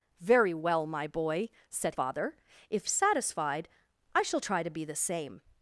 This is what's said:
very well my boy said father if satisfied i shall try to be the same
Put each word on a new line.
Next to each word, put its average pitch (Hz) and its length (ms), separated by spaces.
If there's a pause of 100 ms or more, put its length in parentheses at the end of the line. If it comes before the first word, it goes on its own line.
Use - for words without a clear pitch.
(180)
very 202 340
well 165 320
my 156 220
boy 160 420 (200)
said - 260
father 151 460 (320)
if - 200
satisfied 170 840 (460)
i 392 80
shall 330 180
try 190 240
to 170 80
be 160 140
the 151 120
same 147 460 (200)